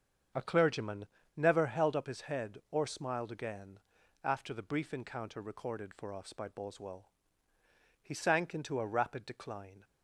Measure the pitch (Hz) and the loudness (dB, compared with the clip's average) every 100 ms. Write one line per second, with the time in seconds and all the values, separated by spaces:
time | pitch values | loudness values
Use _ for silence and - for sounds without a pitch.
0 | _ _ _ 131 - 170 160 139 107 101 | _ _ _ -6 4 6 6 4 -4 -6
1 | 104 _ _ - 156 165 147 123 156 143 | -10 _ _ 4 6 8 4 4 4 4
2 | 131 123 - 143 107 101 _ 151 143 - | -4 -10 -4 -4 -4 -10 _ 0 0 -2
3 | 135 123 113 113 113 101 98 95 _ _ | -4 -2 -4 -4 -6 -6 -12 -18 _ _
4 | _ _ - 135 - 117 - 147 147 131 | _ _ 0 0 -2 -8 -2 -2 -2 -8
5 | 120 127 110 113 107 - 123 113 101 - | -6 -6 -6 -6 -8 -6 -6 -4 -8 -8
6 | 104 98 - - 101 - 101 - 98 92 | -8 -8 -10 -8 -8 -6 -8 -6 -10 -10
7 | - _ _ _ _ _ _ _ _ _ | -14 _ _ _ _ _ _ _ _ _
8 | - 147 175 160 170 160 147 135 107 117 | -10 0 4 4 4 -6 -2 -2 2 2
9 | 120 127 107 - - 104 98 95 - _ | 0 -2 -10 -10 -8 -10 -10 -18 -20 _